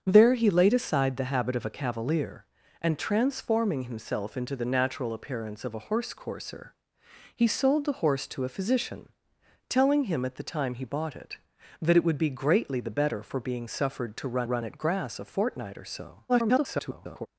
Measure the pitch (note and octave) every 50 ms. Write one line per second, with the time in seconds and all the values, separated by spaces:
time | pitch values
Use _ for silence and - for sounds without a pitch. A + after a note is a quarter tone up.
0 | _ F#3+ F3+ G#3 A3 A#3+ B3+ A#3 A3+ G#3 E3 F3 F3+ G3+ A#3+ B3 - - - C#3
1 | C3+ C3+ C3 B2 B2+ B2+ C#3 B2+ A#2+ B2 A#2+ B2 - A2 - - C#3+ B2 A#2 A2+
2 | A2+ C3 E3 E3 B2 F2+ F2 - _ _ _ _ _ _ _ _ - E3 D#3 -
3 | - - G3+ G#3+ B3 C#4 C4 - - - A3 A3+ A3+ G#3+ D#3+ C3 B2+ A#2+ B2 A2
4 | - - C#3 A2 G2+ A2 - C3 B2 - C#3 A#2+ A#2+ B2 C3 C3 B2+ B2+ - -
5 | C3 A#2 A2+ A2 - - C3+ A#2 A2+ A2 G#2 - - B2 G#2+ A2 - - G#3+ A#3
6 | A#3 - - - - A#2 G2 F2+ - - - - - - _ _ _ _ _ _
7 | _ - - - - - _ _ A#3+ A3 - - - C4 C#4+ D4+ C#4+ D4+ C4 -
8 | - D3+ C#3 C3+ - - - - B2+ C3 - - F#3 G3+ C4 B3 - - G#2 -
9 | - - _ _ _ _ _ _ _ _ _ _ _ _ - B3+ C4+ C#4 D4 D4
10 | C4+ G3+ F3 B2+ B2+ C3 - - C#3+ - - D#3+ C#3 B2+ B2+ A#2 B2+ A#2 - D3+
11 | D#3+ D#3 - - - _ - - _ _ _ _ - - - _ - D#3 E3+ E3+
12 | - E3+ D#3 C3 D#3+ D3+ C3 B2+ C#3+ D3 E3+ A3+ - - C3+ B2 G#2+ A2+ G#2 C#3
13 | D3 - A#2 G#2 - - - C3 A2+ B2+ B2 A#2+ A#2+ A2+ - - D3 C3+ - -
14 | B2 A2 A2 - - B2+ A#2 B2+ A#2+ A2+ B2 A#2+ A#2+ G#2+ - - - D#3 F#3 G3
15 | D#3 A#2+ - - G#2 - - G3 G#3+ B3+ - - A2+ G2 G2 - F#2+ - - -
16 | F2+ - G2 G#2 - - B3 A#3+ A#3 A3 B3 C4 C#4+ - - - - - A2 -
17 | - - - - A2+ _ _